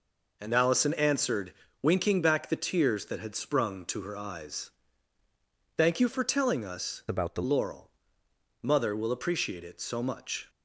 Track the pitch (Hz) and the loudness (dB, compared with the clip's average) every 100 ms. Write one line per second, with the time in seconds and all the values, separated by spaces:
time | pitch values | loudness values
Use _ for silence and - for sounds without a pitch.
0 | _ _ _ _ 104 120 127 127 143 127 | _ _ _ _ 0 4 4 4 2 2
1 | 147 139 - 110 92 - _ _ 147 185 | 2 2 0 -2 -4 -12 _ _ 2 2
2 | 208 196 160 156 - - - 180 139 104 | 2 2 4 2 0 -4 0 2 4 2
3 | - 101 107 - - 143 110 95 87 110 | -4 -6 -6 -8 0 2 2 -2 -8 -6
4 | 95 101 104 87 76 - - _ _ _ | -6 -8 -8 -8 -10 -12 -12 _ _ _
5 | _ _ _ _ _ _ _ - 165 170 | _ _ _ _ _ _ _ 2 2 4
6 | 247 262 247 277 262 147 98 90 - - | 2 2 -2 0 0 0 -4 -8 -8 -8
7 | - 98 87 - 123 139 101 73 - _ | -4 -2 -2 -2 0 0 0 -6 -18 _
8 | _ _ _ _ _ _ 123 147 113 107 | _ _ _ _ _ _ 2 2 2 0
9 | 113 123 - 175 - 87 85 - - 120 | -2 -2 -2 -2 -4 -6 -10 -12 -6 -2
10 | 127 113 - - - _ | -2 -6 -8 -8 -10 _